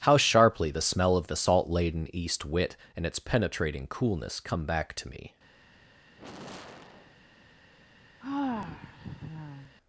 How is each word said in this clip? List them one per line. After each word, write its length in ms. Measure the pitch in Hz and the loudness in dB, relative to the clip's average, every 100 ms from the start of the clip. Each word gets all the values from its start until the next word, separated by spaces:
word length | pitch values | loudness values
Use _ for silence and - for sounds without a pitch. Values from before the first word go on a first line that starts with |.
How 160 | - 143 | 8 6
sharply 540 | - 113 113 - 80 | 8 8 8 6 -2
the 120 | 76 | 0
smell 360 | - - 92 90 | -2 2 4 4
of 100 | 82 | 2
the 100 | 85 | -2
salt 360 | - 90 - | 4 4 4
laden 360 | 85 85 80 80 | 0 0 -2 -6
east 320 | 90 85 - 73 | -6 -6 -6 -2
wit 300 | 82 87 - - - | 0 0 -4 -16 -6
and 80 | |
its 140 | 85 - | -6 -6
penetrating 680 | - 127 90 - 80 73 65 | -2 0 0 -2 -4 -4 -10
coolness 520 | - 123 87 52 - | -2 -2 0 -6 -10
come 240 | - 90 | -6 -4
back 300 | 76 80 76 | -2 -4 -4
to 160 | - - | -10 -12
me! 240 | - - _ - - - - - - - - - - - - - - - - - - - - - - - - - - - - 262 277 277 226 85 76 - - - - 156 156 151 139 135 _ | -14 -18 _ -20 -20 -20 -20 -20 -20 -20 -20 -18 -16 -16 -16 -18 -20 -20 -20 -20 -20 -20 -20 -20 -20 -20 -20 -20 -20 -20 -16 -6 -2 -2 -4 -8 -12 -16 -16 -14 -12 -12 -12 -12 -14 -18 _